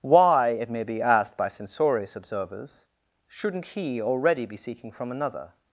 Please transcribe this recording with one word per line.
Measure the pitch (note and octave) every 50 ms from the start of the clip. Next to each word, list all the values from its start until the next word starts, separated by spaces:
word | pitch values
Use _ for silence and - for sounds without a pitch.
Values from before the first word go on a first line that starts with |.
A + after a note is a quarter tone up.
Why, | - C3 D3+ F3 F#3 F3 E3 C3+ B2 A#2+
it | A#2 A2+ A#2 A#2
may | A#2 A#2 A2+
be | A2 A2+ A2
asked | A#2 B2 A#2 A2 G2+ - _
by | - G2
censorious | G2+ - - G#2+ G2 - - D#3 D3 C3 A2 G2+ - -
observers, | G2+ - - A2 G2+ F#2 F2+ G2 G2+ B2+ C#3+ - - _ _ _ _ _ _ _ _ _
shouldn't | _ - - - G#3+ F3+ F#3 F3
he | - - G#3+ F#3 C#3+ B2 A#2
already | G#2+ A#2 C3 B2+ C3+ E3+ E3+ C3+ A#2
be | G2+ G#2+
seeking | G2+ - A#2+ A#2 - - A2+
from | - - B2+ B2
another? | B2 C3+ D3 C3+ - C2 C#2+ - _ _ _ _